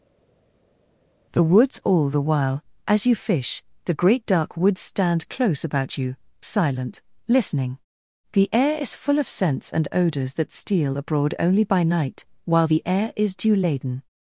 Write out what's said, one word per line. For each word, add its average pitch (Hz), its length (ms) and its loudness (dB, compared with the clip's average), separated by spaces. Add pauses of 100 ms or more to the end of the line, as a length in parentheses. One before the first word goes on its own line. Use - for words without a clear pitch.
(1300)
THE - 100 2
WOODS 196 420 4
All 160 240 2
the 143 140 -2
while, 143 400 0 (240)
as 208 180 0
you 247 100 4
fish, - 460 -4 (240)
the 170 80 -2
great 202 320 2
dark 165 320 -2
woods 185 240 0
stand 175 480 -2
close 202 340 -2
about 139 320 -4
you, 127 200 -4 (260)
silent, 135 640 -2 (240)
listening. 135 500 0 (560)
The 196 180 2
air 294 300 0
is - 140 -2
full 285 240 0
of 285 100 -2
scents - 420 -2
and 160 220 -2
odors 147 420 -2
that 160 160 -2
steal 147 460 0
abroad 143 420 -2
only 190 260 2
by 185 180 2
night, 165 420 -2 (200)
while 165 220 2
the 156 200 2
air 196 320 -2
is 208 180 -2
dew 214 220 2
laden. 135 460 -2 (220)